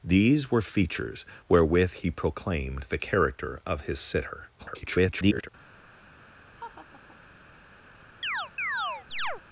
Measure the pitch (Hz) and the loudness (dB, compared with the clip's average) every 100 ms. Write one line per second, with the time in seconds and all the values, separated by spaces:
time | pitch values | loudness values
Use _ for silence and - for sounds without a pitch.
0 | 85 95 110 151 135 117 - 107 87 - | 4 4 6 4 2 0 0 0 0 -2
1 | 57 - - - _ 90 80 87 90 - | -6 -10 -14 -20 _ 6 6 4 4 0
2 | 87 - 82 - - 80 65 67 - 73 | -4 -2 -4 -2 -4 -2 -4 -8 -6 -8
3 | - 101 73 - - - - 80 - 71 | -2 2 2 0 -10 -10 -8 -6 -2 0
4 | - 82 - - - _ - - - - | 2 0 -4 -14 -18 _ -16 -14 -4 2
5 | 92 - 95 - - - - - - - | 2 4 2 2 -6 -20 -20 -20 -20 -20
6 | - - - - - - 466 - 311 - | -20 -20 -20 -20 -20 -18 -18 -18 -20 -20
7 | - - - - - - - - - - | -20 -20 -20 -20 -20 -20 -20 -20 -20 -20
8 | - - 1077 932 698 - - 960 762 855 | -20 -10 -6 -6 -8 -8 -4 -4 -4 -6
9 | 719 - 740 480 - | -8 -4 -4 -6 -12